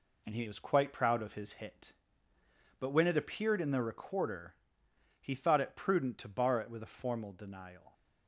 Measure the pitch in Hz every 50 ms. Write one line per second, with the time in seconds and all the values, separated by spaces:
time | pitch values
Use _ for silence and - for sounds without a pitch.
0 | _ _ _ _ _ 107 104 117 117 107 104 - - - - 143 143 143 - -
1 | 127 117 120 117 110 101 - 107 104 - - - 110 101 _ _ - - - _
2 | _ _ _ _ _ _ _ _ _ _ _ _ _ _ _ _ 131 135 139 156
3 | 165 175 165 - - - - - 208 220 214 190 165 143 139 127 120 113 107 -
4 | - - - 196 165 123 98 85 85 - - _ _ _ _ _ _ _ _ _
5 | _ _ _ _ _ - 131 - - 175 156 143 131 - - - - - 196 175
6 | 135 127 107 - - 107 98 123 123 127 127 113 104 - 117 113 107 - - -
7 | - 127 120 117 107 101 95 90 104 98 98 95 92 90 90 90 - - _ _
8 | _ _ _ _ _